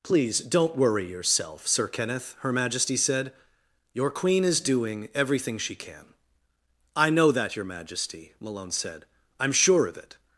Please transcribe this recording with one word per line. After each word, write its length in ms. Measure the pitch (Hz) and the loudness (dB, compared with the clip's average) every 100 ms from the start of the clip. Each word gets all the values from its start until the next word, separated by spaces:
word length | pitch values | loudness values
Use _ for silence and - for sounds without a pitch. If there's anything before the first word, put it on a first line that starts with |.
"Please 360 | - 180 120 101 | 4 2 2 -2
don't 360 | 120 170 165 | 0 2 2
worry 320 | 160 127 107 90 | 2 2 2 -4
yourself, 600 | 90 - - 82 78 - | -6 -2 -2 -2 -8 -2
Sir 200 | - 104 | -2 -2
Kenneth," 480 | - 113 123 - - | -4 -4 -6 -8 -8
Her 120 | 135 | -2
Majesty 460 | 123 123 127 - 127 | 0 -2 -2 -2 0
said. 360 | - 131 131 _ _ _ _ _ _ | 0 0 -4 _ _ _ _ _ _
"Your 180 | 113 139 | -4 -2
Queen 340 | - 185 190 | 0 2 2
is 160 | 185 165 | 2 0
doing 480 | 135 127 113 107 107 | 2 0 0 -6 -6
everything 440 | 143 135 139 127 110 | -2 0 0 -2 -6
she 160 | - | -8
can." 400 | 95 - 76 76 _ _ _ _ _ _ _ _ | -10 -14 -16 -20 _ _ _ _ _ _ _ _
"I 160 | - 156 | 2 4
know 200 | 160 160 | 6 6
that, 260 | 127 104 - | 4 -2 -4
Your 80 | |
Majesty," 680 | 95 90 82 90 - 82 80 _ | -8 -10 -10 -8 -8 -10 -18 _
Malone 320 | 107 101 92 | -12 -10 -6
said. 340 | - 98 80 - _ _ _ | -6 -6 -12 -20 _ _ _
"I'm 120 | 135 | 0
sure 340 | 135 - 180 101 | 2 4 4 4
of 100 | - | -4
it." 200 | - - _ | -20 -20 _